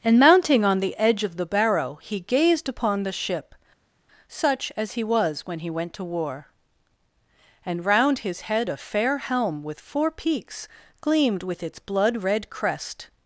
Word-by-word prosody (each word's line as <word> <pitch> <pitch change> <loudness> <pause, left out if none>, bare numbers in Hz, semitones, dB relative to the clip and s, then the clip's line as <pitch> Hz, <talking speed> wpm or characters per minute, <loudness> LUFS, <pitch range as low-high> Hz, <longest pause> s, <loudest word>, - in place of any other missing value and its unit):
And 230 0 +6
mounting 295 - +8
on 195 -1 +3
the 190 0 -3
edge 220 0 +3
of 185 -5 -4
the 180 - -2
barrow 205 -5 +1
he 205 +1 -7
gazed 305 - +2
upon 210 -5 -1
the 195 - -3
ship, 190 - -4 0.8
such 275 -5 -1
as 215 0 -4
he 235 -2 -2
was 215 -10 0
when 170 -3 -8
he 170 +1 -7
went 165 +1 -5
to 190 - -8
war; 155 -5 -5 1.2
and 175 -1 -4
round 245 +7 +4
his 185 -5 -6
head 220 +2 -1
a 140 - -5
fair 245 - -1
helm 230 - -2
with 150 0 -10
four 305 +3 -1
peaks 320 0 -5 0.3
gleamed 285 - +2
with 180 -1 -6
its 165 - -8
blood 205 +2 0
red 210 +3 0
crest. - - -5
210 Hz, 170 wpm, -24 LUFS, 180-250 Hz, 1.2 s, mounting